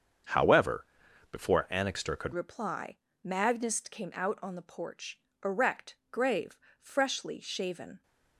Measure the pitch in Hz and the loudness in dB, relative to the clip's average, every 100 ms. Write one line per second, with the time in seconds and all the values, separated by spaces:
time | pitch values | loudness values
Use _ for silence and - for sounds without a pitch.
0 | _ _ - 67 80 151 82 52 - _ | _ _ -2 4 8 8 6 -4 -10 _
1 | - - _ - - 85 - 92 98 - | -20 -20 _ -8 4 4 4 0 0 -2
2 | - 73 - 175 170 - 208 139 - - | -4 -4 -4 -6 -8 -6 -6 -6 -10 -16
3 | _ _ 175 190 214 233 233 - - - | _ _ -6 0 2 2 -2 -4 -6 -10
4 | 180 - 185 - 196 180 - - 165 - | -8 -2 -2 -2 -8 -10 -12 -10 -10 -8
5 | - - _ _ 196 190 240 - - - | -14 -14 _ _ -2 2 2 0 -14 -20
6 | _ 220 262 190 - - - _ - - | _ 0 2 0 -2 -14 -20 _ -4 0
7 | 269 - - - - - 185 175 - 190 | 0 0 -6 -10 -8 -4 -4 -4 -12 -16
8 | _ _ _ | _ _ _